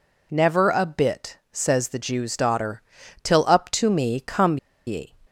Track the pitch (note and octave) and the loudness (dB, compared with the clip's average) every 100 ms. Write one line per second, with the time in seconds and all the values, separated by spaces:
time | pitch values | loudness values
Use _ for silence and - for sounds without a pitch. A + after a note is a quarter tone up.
0 | _ _ _ D3+ E3 E3+ F#3+ - F3+ D3 | _ _ _ 0 2 4 2 0 -2 0
1 | C3 - - - _ - - C3 B2 B2+ | 0 0 -14 -20 _ -6 0 0 0 -8
2 | - B2 A#2 - B2 A2+ A2 G#2+ _ - | -4 -6 -6 -2 -2 0 -4 -8 _ -20
3 | - - - D#3+ D#3 F3 - - A3+ F3+ | -20 -12 2 2 4 2 2 -2 0 0
4 | B2 B2 - - F#3 E3+ _ _ B2+ F#2 | 0 -4 -6 0 0 0 _ _ -10 -8
5 | C2+ _ _ | -10 _ _